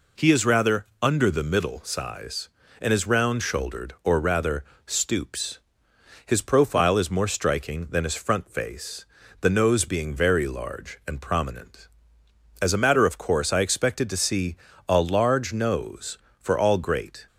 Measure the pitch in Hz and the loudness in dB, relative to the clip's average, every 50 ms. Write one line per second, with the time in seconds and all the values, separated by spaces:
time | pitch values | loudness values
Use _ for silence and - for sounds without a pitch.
0 | _ _ _ - - 156 156 127 101 120 117 113 110 110 107 104 - _ _ _ | _ _ _ 2 4 4 4 6 4 4 4 4 4 4 2 2 -2 _ _ _
1 | 120 135 151 151 127 101 78 80 73 76 87 104 87 64 64 76 - - - - | 0 0 2 4 2 2 2 0 -2 0 0 0 0 -2 -8 -10 -10 -8 -8 -8
2 | 65 60 53 50 55 - - - - _ _ _ _ _ - - - 113 110 104 | -8 -10 -12 -12 -14 -10 -10 -10 -12 _ _ _ _ _ -16 -6 0 2 2 2
3 | 90 104 117 113 117 120 120 120 - - - 67 65 62 60 60 62 65 - _ | 2 2 2 2 2 2 0 -2 -2 -2 -2 -2 -2 -4 -6 -8 -12 -12 -14 _
4 | _ 90 85 78 76 90 90 85 78 80 73 71 71 _ - _ _ - - - | _ 2 2 4 4 2 0 2 0 -2 -4 -4 -6 _ -20 _ _ -6 -4 -4
5 | - - 117 92 - - - - - - - - _ _ _ _ _ _ _ _ | -2 0 -2 -2 -2 -6 -8 -10 -8 -8 -10 -16 _ _ _ _ _ _ _ _
6 | _ - - - _ - 117 101 - - - 131 147 - - 87 87 87 95 104 | _ -20 -20 -20 _ -2 -2 -2 0 2 4 4 4 4 2 2 4 4 4 2
7 | 92 76 95 92 104 101 - - - 76 71 73 - - 73 80 85 73 - 85 | 0 0 0 -2 -2 -2 -4 -2 0 0 0 -2 -4 -6 -8 -8 -8 -4 -4 -2
8 | 80 80 - - - - 110 95 - _ - - 58 57 60 - - - - - | -2 -2 -6 -6 -2 -2 -2 -2 -4 _ -8 -8 -8 -6 -10 -14 -14 -14 -14 -16
9 | - _ _ _ - - - _ - 92 95 107 110 110 120 117 - - 95 82 | -16 _ _ _ -20 -20 -16 _ 0 2 4 4 4 4 4 2 0 -2 -4 -4
10 | 78 78 71 69 85 90 92 82 71 67 62 62 62 - - - - - - _ | -4 -6 -2 0 2 2 4 2 0 -2 -6 -8 -8 -10 -10 -14 -14 -18 -20 _
11 | _ - 73 69 - - 87 85 76 65 58 60 - - - - - _ _ _ | _ -10 -10 -10 -6 -2 -2 -2 -2 -4 -8 -14 -18 -20 -20 -20 -20 _ _ _
12 | _ _ _ _ _ _ _ _ _ _ _ - 101 92 98 101 120 131 139 135 | _ _ _ _ _ _ _ _ _ _ _ -2 -2 0 0 2 2 2 4 4
13 | 110 92 - - - - 90 76 73 - 95 92 98 95 - - - 127 - - | 2 2 0 -4 -2 -2 0 0 0 0 0 0 0 0 -2 -2 -2 -2 -2 -2
14 | 131 104 92 90 - - 107 98 92 87 85 _ - - - - _ - 92 87 | -6 -4 -4 -4 -4 -2 -2 -2 -2 -4 -6 _ -20 -20 -20 -12 _ 2 2 2
15 | 85 85 95 101 113 120 131 135 123 - 113 110 113 117 101 76 - 53 - - | 4 2 2 2 2 2 0 0 -2 -4 -4 -2 -2 0 -2 -2 -4 -8 -14 -14
16 | - - - _ _ _ _ _ _ - 90 - 101 104 104 92 78 - 82 67 | -14 -14 -16 _ _ _ _ _ _ -2 0 2 4 4 4 2 0 -2 -2 -2
17 | - - - - - _ _ | -4 -8 -18 -20 -20 _ _